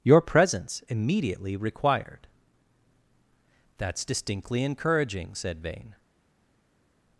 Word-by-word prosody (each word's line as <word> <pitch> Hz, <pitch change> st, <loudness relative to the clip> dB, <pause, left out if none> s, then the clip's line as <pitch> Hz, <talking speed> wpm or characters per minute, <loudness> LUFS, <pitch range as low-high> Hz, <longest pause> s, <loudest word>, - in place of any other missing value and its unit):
Your 155 Hz, +7 st, +10 dB
presence 165 Hz, +3 st, +3 dB
immediately 110 Hz, -, -2 dB
required.'" 115 Hz, +5 st, -1 dB, 1.5 s
"That's -, -, -4 dB
distinctly 105 Hz, +6 st, -3 dB
encouraging," 140 Hz, -, -1 dB
said 90 Hz, -5 st, -6 dB
Vane. 100 Hz, +6 st, -11 dB
120 Hz, 75 wpm, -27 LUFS, 100-150 Hz, 1.5 s, Your